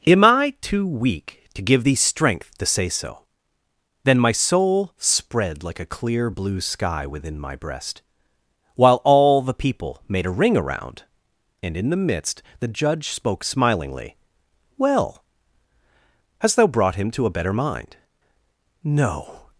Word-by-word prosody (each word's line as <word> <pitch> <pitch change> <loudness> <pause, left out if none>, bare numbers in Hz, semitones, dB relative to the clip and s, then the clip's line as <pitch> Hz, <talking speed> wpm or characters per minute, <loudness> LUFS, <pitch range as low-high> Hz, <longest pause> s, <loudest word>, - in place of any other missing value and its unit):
Am 180 +4 +8
I 265 +5 +6
too 200 -2 -2
weak 125 - -4
To 100 - -11
give 125 +4 +3
thee 140 - +4
strength 120 - +1
to - - -7
say 90 - +2
so?' - - -5 0.9
Then 135 -1 +6
my 120 -1 +4
soul 190 - +2
Spread 95 -11 0
like - - -10
a - - -10
clear 120 0 -3
blue 95 -2 -6
sky 85 -6 -3
within 75 +2 -11
my 70 -2 -11
breast, - - -10 0.8
While 125 0 +6
all 140 -1 +6
the 130 0 -4
people 135 -3 -5
made 95 -4 -3
a 90 0 -4
ring - - +3
around, - - -6 0.6
And 85 -1 -7
in 90 - -2
the 175 - 0
midst 185 -4 -3 0.2
the 120 - -4
judge 150 +6 -2
spoke - - -4
smilingly 100 - -2 0.6
'Well! 275 0 0 1.2
hast 220 0 +2
thou 225 -3 +7
brought 100 - 0
him 100 +2 -3
to 125 +1 -3
a 110 - +1
better 95 +3 -4
mind?' - - -5 0.9
'No! 145 -5 -3
120 Hz, 150 wpm, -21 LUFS, 95-150 Hz, 1.2 s, Am